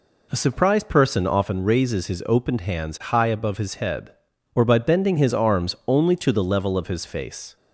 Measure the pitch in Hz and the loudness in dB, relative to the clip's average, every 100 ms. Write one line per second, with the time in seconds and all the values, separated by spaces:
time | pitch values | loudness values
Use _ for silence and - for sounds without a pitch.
0 | _ _ _ 135 143 - 185 208 208 147 | _ _ _ -4 -4 0 2 2 2 2
1 | 135 - 90 92 101 92 95 120 127 104 | 2 2 0 0 0 -2 2 2 2 -2
2 | 85 87 - 120 120 120 92 82 78 78 | -4 -6 0 0 0 -4 -4 -4 -6 -8
3 | - 120 117 110 110 98 101 - 98 65 | -2 0 0 0 -4 -4 -6 -4 -6 -6
4 | - _ _ _ _ - 117 117 117 175 | -10 _ _ _ _ 0 4 4 4 2
5 | 196 165 135 113 110 95 87 - - 135 | 2 2 2 2 2 2 0 -6 0 2
6 | 170 175 - 107 92 98 98 95 85 87 | 2 2 0 0 0 0 0 -4 -4 -8
7 | - 78 64 - - _ _ | -6 -8 -8 -14 -20 _ _